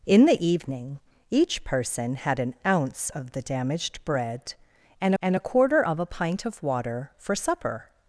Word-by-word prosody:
In 210 Hz, +7 st, +10 dB
the 295 Hz, -, +5 dB
evening, 140 Hz, -6 st, -2 dB, 0.3 s
each 335 Hz, +8 st, +2 dB
person 125 Hz, -1 st, -2 dB
had 135 Hz, 0 st, -1 dB
an 125 Hz, 0 st, -3 dB
ounce 180 Hz, -9 st, +1 dB
of 130 Hz, -3 st, -10 dB
the 135 Hz, -, -5 dB
damaged 135 Hz, +6 st, -3 dB
bread, 125 Hz, -4 st, -3 dB, 0.4 s
and 190 Hz, +1 st, +3 dB
and 185 Hz, 0 st, +1 dB
a 185 Hz, -, +2 dB
quarter 270 Hz, +4 st, +4 dB
of 165 Hz, -, -1 dB
a 175 Hz, -, 0 dB
pint 175 Hz, +3 st, -4 dB
of 230 Hz, -2 st, -7 dB
water 125 Hz, -1 st, -3 dB
for 200 Hz, -, -3 dB
supper. 330 Hz, -, -3 dB
150 Hz, 170 wpm, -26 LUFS, 130-190 Hz, 0.4 s, In